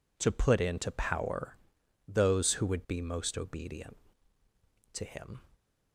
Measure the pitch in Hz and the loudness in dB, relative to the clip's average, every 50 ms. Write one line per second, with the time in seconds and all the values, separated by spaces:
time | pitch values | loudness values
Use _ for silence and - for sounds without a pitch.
0 | _ _ _ _ - 113 - - - 139 120 101 90 90 87 87 - - - - | _ _ _ _ 0 0 2 4 6 6 6 6 4 0 0 -2 -4 -4 -4 -4
1 | - - - 80 - - - - - - - _ _ _ _ _ _ _ _ _ | -2 0 0 0 0 -2 -2 -4 -6 -8 -12 _ _ _ _ _ _ _ _ _
2 | _ - 98 107 101 95 95 95 92 - - - 110 95 92 85 - - 90 87 | _ -2 2 4 6 6 6 4 4 2 2 2 2 0 0 -2 -2 -4 -4 -4
3 | 87 85 87 85 - - - - 92 95 - 78 80 - 76 - - - - - | -2 -4 -4 -4 -4 -4 -4 -4 -8 -6 -8 -10 -8 -8 -10 -10 -12 -14 -16 -20
4 | _ - _ _ _ _ _ _ _ _ _ _ _ _ _ _ _ _ _ - | _ -20 _ _ _ _ _ _ _ _ _ _ _ _ _ _ _ _ _ -10
5 | - - - - - - - 127 - _ _ _ _ _ _ _ _ _ | -10 -10 -10 -14 -12 -12 -14 -14 -14 _ _ _ _ _ _ _ _ _